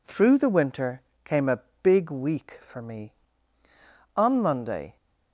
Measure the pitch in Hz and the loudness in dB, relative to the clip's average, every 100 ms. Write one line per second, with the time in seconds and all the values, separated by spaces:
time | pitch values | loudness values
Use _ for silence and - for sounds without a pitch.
0 | - - 220 269 277 185 139 135 127 127 | -14 2 4 4 4 2 0 -4 -6 -6
1 | _ _ - 151 135 123 _ _ 190 190 | _ _ -4 -2 0 -4 _ _ 2 2
2 | 160 139 139 156 - - - 127 117 110 | 0 -8 -6 -6 -10 -20 -18 -14 -12 -14
3 | 107 _ _ _ _ _ _ _ - _ | -16 _ _ _ _ _ _ _ -20 _
4 | _ - 226 262 190 131 117 90 73 _ | _ 0 2 2 0 -2 -4 -8 -10 _
5 | _ _ _ | _ _ _